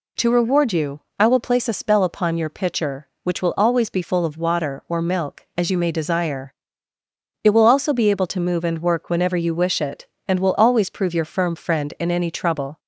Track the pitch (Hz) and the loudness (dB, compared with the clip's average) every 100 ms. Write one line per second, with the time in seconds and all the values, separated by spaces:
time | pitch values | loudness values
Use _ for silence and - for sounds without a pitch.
0 | _ - 233 240 233 277 269 175 147 143 | _ -4 2 2 2 2 2 0 -2 -6
1 | _ - 220 247 - 247 233 214 - 214 | _ 0 2 2 2 0 0 -6 0 2
2 | 180 - 170 165 156 - 185 - 151 135 | 2 0 -2 -2 -4 -4 -4 -2 -4 -6
3 | - _ - 175 180 - 220 247 226 185 | -12 _ -6 -2 -2 2 2 2 0 -2
4 | 175 180 165 156 165 170 151 139 _ 170 | -2 0 -2 -2 -2 0 -2 -6 _ -2
5 | 170 185 147 - _ - 170 180 170 165 | 0 -2 -4 -8 _ -6 -2 0 0 -2
6 | 151 170 170 135 131 _ _ _ _ _ | -2 -2 -2 -6 -10 _ _ _ _ _
7 | _ _ _ _ 214 214 220 277 302 240 | _ _ _ _ 2 6 4 4 2 2
8 | 214 196 185 185 175 175 170 165 170 170 | 2 2 -2 -2 -2 0 -2 -2 0 -2
9 | - 175 180 175 170 165 180 - 143 - | -2 0 0 0 -2 0 -2 0 -4 -6
10 | - _ - 185 190 - 226 247 196 - | -18 _ -4 0 0 4 2 2 -2 -2
11 | 185 165 156 - 180 165 - 160 147 - | -2 -2 -4 -2 -2 -2 -2 -2 -2 -4
12 | 170 175 170 - 175 160 139 156 | -2 -2 -2 -2 -4 -2 -6 -10